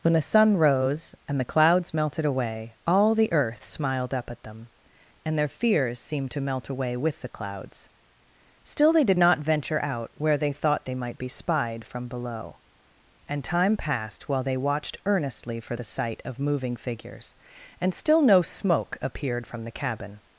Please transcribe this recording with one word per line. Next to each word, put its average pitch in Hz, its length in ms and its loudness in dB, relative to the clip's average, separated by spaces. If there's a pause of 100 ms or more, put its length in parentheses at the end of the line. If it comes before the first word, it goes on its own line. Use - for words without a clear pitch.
When 170 120 2
the 160 80 4
sun 214 360 4
rose 143 560 2 (140)
and 143 120 -2
the 127 60 0
clouds 165 480 2
melted 151 320 -2
away, 113 480 -2 (140)
all 202 260 4
the 220 180 2
earth 120 320 0
smiled 131 520 -2
up 123 160 -4
at 120 100 -10
them, 110 280 -14 (540)
and 156 140 0
their 151 100 2
fears 139 520 0
seemed 135 320 -2
to 139 100 -4
melt 135 280 -4
away 127 280 -4
with 143 240 -2
the 123 80 -8
clouds. - 580 -8 (760)
Still 311 300 4
they 320 100 6
did 190 160 4
not 175 220 4
venture 151 440 0
out 120 320 -4
where 151 220 2
they 143 160 0
thought 147 320 0
they 127 100 -4
might 123 220 -6
be 123 100 -6
spied 120 560 -2
from 123 240 -8
below, 120 500 -8 (720)
and 143 160 -4
time 180 320 2
passed 117 540 -6
while 135 140 0
they 131 140 -2
watched 143 500 -4
earnestly 139 520 -2
for 120 160 -6
the 117 120 -6
sight 117 400 -2
of 127 160 -8
moving 135 340 0
figures, 113 640 -8 (440)
and 180 140 0
still 311 260 4
no 202 220 8
smoke - 580 0
appeared 123 460 -4
from 113 160 -8
the 117 80 -8
cabin. 104 480 -8 (200)